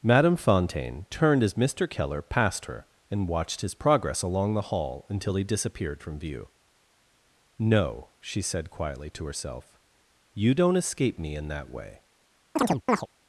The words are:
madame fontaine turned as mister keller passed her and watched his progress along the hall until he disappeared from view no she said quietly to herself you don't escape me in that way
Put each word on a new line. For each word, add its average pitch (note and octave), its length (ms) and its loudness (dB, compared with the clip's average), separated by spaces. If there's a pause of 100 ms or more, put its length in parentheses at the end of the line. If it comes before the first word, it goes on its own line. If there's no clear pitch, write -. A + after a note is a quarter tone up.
madame C#3+ 320 6
fontaine E2+ 760 2
turned D3 320 4
as G2+ 120 2
mister C3+ 300 0
keller D2 380 -4
passed - 420 0
her - 220 -12 (240)
and G2+ 180 -2
watched E2 320 -2
his G2 140 -6
progress C3+ 480 0
along G2 320 0
the G2+ 140 -2
hall D2 400 -4
until G2 260 -2
he G2 80 0
disappeared G2 580 -4
from D#2 160 -8
view D2+ 320 -8 (1080)
no F#2+ 500 2 (100)
she - 220 -6
said E2 300 -4
quietly D2 400 -8
to - 140 -10
herself C#2 520 -10 (560)
you A2 220 4
don't F3+ 220 4
escape C#3+ 420 0
me D2+ 160 -6
in D2+ 140 -6
that D2 200 -8
way A1 320 -14 (1300)